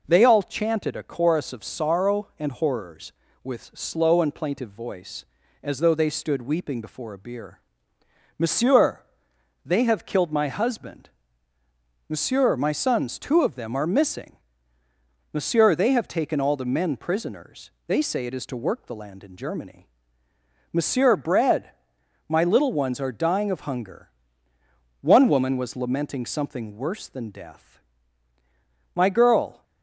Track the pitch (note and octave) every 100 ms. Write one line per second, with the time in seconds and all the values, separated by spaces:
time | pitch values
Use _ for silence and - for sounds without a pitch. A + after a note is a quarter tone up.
0 | - F3 B3 A3 - - G#3+ A3+ C#3 A2
1 | - - E3+ D#3+ - A2+ - - D#3 E3+
2 | G3 G3+ G3+ _ D3 B2 D#3 B2 F2+ E2
3 | - _ _ _ C3+ A#2+ - - - E3
4 | D#3+ F3 D#3 - D3 C#3 A2+ G2+ A#2 F#2
5 | F#2 - _ _ _ _ D3 B2+ E3 D#3
6 | D#3 - - C3+ A#2+ E3 D#3+ B2 G#2+ -
7 | A#2 G2 G#2+ A#2+ F#2+ G2 _ _ _ _
8 | _ _ _ - E3 - A#3+ C4 D3+ -
9 | _ _ _ _ _ _ C3 F#3 A#3+ G#3
10 | - G3 E3+ D3+ D3 - A#3+ A3 A#2+ -
11 | - _ _ _ _ _ _ _ _ _
12 | _ D#3 - C4 B3+ C3 D3 D3 B3+ A#3
13 | B2+ - - E4 C4 B2+ A2+ C3 D#3+ A3
14 | D#4 - - _ _ _ _ _ _ _
15 | _ _ _ D3+ - A3+ A3 D3+ G#3+ C4
16 | - E3+ D3+ D3 C#3 C#3+ B2 C#3 F3 B2+
17 | - G3+ D#3+ F#2+ - - - _ - A3
18 | - C#3 B2 C3 - B2 C3+ B3 - A2
19 | G#2 G2 G2 F#2 C#3 F#3+ G2 F2 _ _
20 | _ _ _ _ _ _ _ E3 - B3
21 | C4 F#3 D#3 F#3+ C4+ D#3 - _ _ _
22 | _ _ _ D#3+ F3 A3 C#4+ D#3+ C3 B2+
23 | C3 A2+ E3 F#3+ G#3 F#3 - B2+ G2+ E2+
24 | - _ _ _ _ _ _ _ _ _
25 | C#3 A3+ B3+ C#3 C3 C3 B2 B2+ B2 C3
26 | D3 C3+ A#2 - C#3+ B2+ A2 G#2 C#3+ G#3
27 | - C3+ A2+ G2 E2 D#2 _ _ _ _
28 | _ _ _ _ _ _ _ _ _ F3
29 | F#3+ F#3+ A#3+ G#3+ G#2+ - _ _